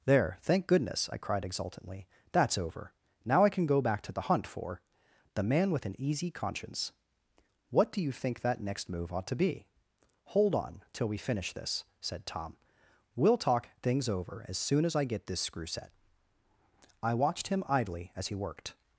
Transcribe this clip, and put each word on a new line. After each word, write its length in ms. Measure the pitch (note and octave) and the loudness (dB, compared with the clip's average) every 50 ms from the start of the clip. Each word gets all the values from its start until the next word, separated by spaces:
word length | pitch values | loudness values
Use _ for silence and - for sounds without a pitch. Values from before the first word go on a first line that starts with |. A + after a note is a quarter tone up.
| _ | _
"There, 340 | C3 C#3 C3 G2+ F2 G2 - | 6 6 6 6 4 -2 -4
thank 240 | - - E3+ F#3+ F3 | 2 2 2 2 4
goodness," 460 | - E3+ - B2 - - - - - | 4 4 4 4 0 -2 -4 -4 -4
I 60 | - | -6
cried 260 | - - - G2+ G2 G2 | -8 -2 -2 -2 -2 -2
exultantly, 640 | F#2+ - - F#2+ F#2 - - - F#2+ F#2+ F#2+ F#2 _ _ _ _ _ | -4 -6 -6 -6 -6 -8 -10 -12 -12 -12 -12 -12 _ _ _ _ _
"that's 240 | - F3 D3 - - | 2 2 2 2 2
over. 380 | G#2 F2 E2 - - - - _ _ _ _ _ _ _ | -2 -2 -4 -6 -8 -14 -14 _ _ _ _ _ _ _
Now 180 | A2+ B2+ E3 G3+ | 2 4 6 6
I 60 | G3+ | 6
can 160 | G3+ G3 F3 | 4 2 2
go 160 | D3 C#3+ C#3 | 4 4 4
back 180 | B2+ A2+ G#2 G#2 - | 4 2 -2 -2 -4
to 100 | - - | -8 -8
the 160 | F#2+ - - | -6 0 2
hunt 180 | F3+ B2+ F#2 | 0 0 0
for 340 | - - - - F2 F2+ - _ _ _ _ _ _ _ _ _ _ _ | -6 -10 -8 -8 -8 -8 -10 _ _ _ _ _ _ _ _ _ _ _
'the 100 | G#2+ F#2+ | -2 2
man' 280 | A2 C3 D#3+ F#3+ G3 | 2 2 2 2 2
with 120 | E3+ C3+ - | 0 0 -2
an 100 | G2 F#2+ - | -4 -6 -4
easy 300 | C3 C#3+ D3+ C#3+ F3 F3 | -2 -2 -2 -2 -4 -6
conscience. 640 | - - - F#2+ - - - G2 F#2+ - - - _ _ _ _ _ _ _ _ _ _ _ _ _ _ _ _ | -6 -4 -4 -4 -4 -6 -10 -8 -8 -8 -8 -8 _ _ _ _ _ _ _ _ _ _ _ _ _ _ _ _
What 220 | A#2+ C#3+ - - | 2 2 2 4
do 80 | - G3 | 0 -2
you 80 | E3+ C#3 | -2 -2
think 300 | B2 - - B2+ A#2+ - | -2 -2 -4 -4 -4 -2
that 220 | - A#2+ B2 - | -2 -2 -2 -2
next 260 | G#2 G2 G2+ - - | -4 -6 -4 -6 -6
move 240 | - F#2 E2+ F2 E2+ | -6 -4 -4 -4 -4
ought 160 | F2+ F2+ F#2+ | -4 -6 -4
to 80 | - B2+ | -4 -2
be?" 320 | B2+ F#3 F#3 - - - _ _ _ _ _ _ _ _ _ _ _ _ | 0 0 0 -2 -6 -12 _ _ _ _ _ _ _ _ _ _ _ _
"Hold 280 | - - G3+ G#3+ G#3 E3 | -2 2 2 4 4 2
on, 280 | A2+ C#2 A#1+ F2 F#2+ - _ - | 0 -2 -4 -10 -14 -18 _ -6
till 160 | - B2 G#2+ | -4 -2 -2
we 80 | G#2+ | -2
finish 340 | G#2 - - A#2+ G2+ F2+ - | -4 -2 -2 -2 -2 -2 -6
this," 320 | - - - - - - - _ _ _ | -8 -8 -8 -6 -6 -8 -8 _ _ _
said 260 | - - - E2+ - | -10 -8 -8 -8 -10
Tom. 300 | - - - D#2+ D#2+ - _ _ _ _ _ _ _ _ _ _ _ _ | -8 -8 -6 -8 -8 -12 _ _ _ _ _ _ _ _ _ _ _ _
"We'll 220 | A#2 C#3 G#3 A#3+ | 4 4 4 4
talk 320 | A3+ - D3 B2 A#2+ - - _ _ | 6 4 4 4 4 2 -6 _ _
things 260 | - B2 B2 C#3 B2+ | 0 2 2 2 2
over 380 | A#2 G2+ F#2 F2+ - G2 G2+ G#2 | 0 0 0 -2 -6 -8 -10 -8
as 100 | - F2+ | -8 -6
soon 280 | - - - C#3 D3 D#3+ | -6 0 2 4 4 4
as 100 | E3+ D#3 | 2 2
I 80 | D3+ C#3+ | 0 0
get 220 | B2 A2+ G2 _ | 0 -2 -4 _
this 160 | - F#2 - | -4 -4 -4
screw 240 | - - - E2+ D#2+ | -4 -6 -6 -8 -8
set." 260 | - - - - - _ _ _ _ _ _ _ _ _ _ _ _ _ _ _ _ _ _ - _ _ _ | -6 -8 -10 -10 -12 _ _ _ _ _ _ _ _ _ _ _ _ _ _ _ _ _ _ -20 _ _ _
I 120 | - A#2 A#2 | -2 0 2
watched 340 | A#2 C3+ D#3 F3 - - | 2 2 2 0 -2 -4
him 140 | - G3 F#3+ - | -2 -2 -2 0
idly 460 | - C#3 C3 A2+ F#2+ F2 E2+ F2 - _ | 2 2 2 2 0 -4 -6 -8 -10 _
as 120 | F#2+ F#2+ | -8 -6
he 60 | - G#2+ | -4 -2
worked. 420 | G2 G2+ E2+ - - _ - - _ _ _ _ | -2 -4 -4 -6 -8 _ -14 -16 _ _ _ _